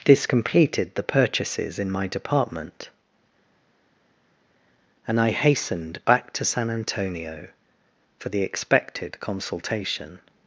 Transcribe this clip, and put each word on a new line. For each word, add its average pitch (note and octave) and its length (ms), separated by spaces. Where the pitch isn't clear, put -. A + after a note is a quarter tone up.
This C#3 200
completed B2+ 720
the - 80
purchases F#2 720
in G2 140
my F#2+ 160
department, F#2 800
and A2+ 140
I A2+ 100
hastened F2 760
back - 260
to - 120
San A#2 260
Antonio F2+ 800
for - 120
the G2+ 100
expected - 800
consultation. F#2+ 1000